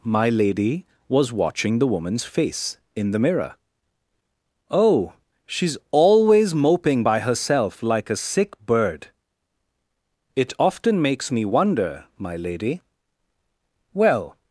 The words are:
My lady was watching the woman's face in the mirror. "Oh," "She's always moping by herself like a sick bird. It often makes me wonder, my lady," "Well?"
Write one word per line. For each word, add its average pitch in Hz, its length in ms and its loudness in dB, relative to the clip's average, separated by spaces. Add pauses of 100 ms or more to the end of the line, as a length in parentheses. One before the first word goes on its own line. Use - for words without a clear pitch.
My 113 260 0
lady 107 580 0 (200)
was 131 240 0
watching 107 460 -2
the 127 80 2
woman's 101 380 -4
face - 560 -6 (160)
in 101 160 -4
the 107 80 -2
mirror. 127 360 -2 (1120)
"Oh," 170 460 0 (320)
"She's 160 320 -6 (140)
always 214 640 4
moping 143 500 2
by 110 160 2
herself 117 640 -2
like 113 280 -2
a 107 60 -2
sick - 400 -4 (100)
bird. 107 460 0 (1200)
It 127 240 -2
often 185 420 0
makes 139 300 -2
me 113 140 0
wonder, 107 600 0 (100)
my 87 220 -8
lady," 90 460 -6 (1120)
"Well?" 143 420 0 (140)